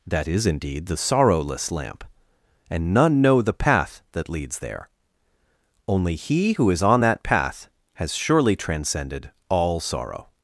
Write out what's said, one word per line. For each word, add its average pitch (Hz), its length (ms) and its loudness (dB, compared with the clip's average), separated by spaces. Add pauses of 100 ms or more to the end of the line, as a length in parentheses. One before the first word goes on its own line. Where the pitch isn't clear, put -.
That 78 220 -2
is 95 180 -2
indeed 73 420 -4
the 82 100 -2
sorrowless 85 720 2
lamp, 67 320 -10 (680)
and 82 240 -2
none 143 280 4
know 135 200 6
the 107 120 -2
path - 480 -2 (120)
that 82 160 -6
leads 73 300 -8
there: 50 320 -12 (1000)
Only 90 280 2
he 185 380 0
who 139 180 2
is 87 140 2
on 117 200 4
that 117 220 2
path - 460 -2 (260)
has 82 200 -6
surely 139 420 2
transcended 71 760 -6 (180)
all 85 320 0
sorrow. 57 480 -8 (160)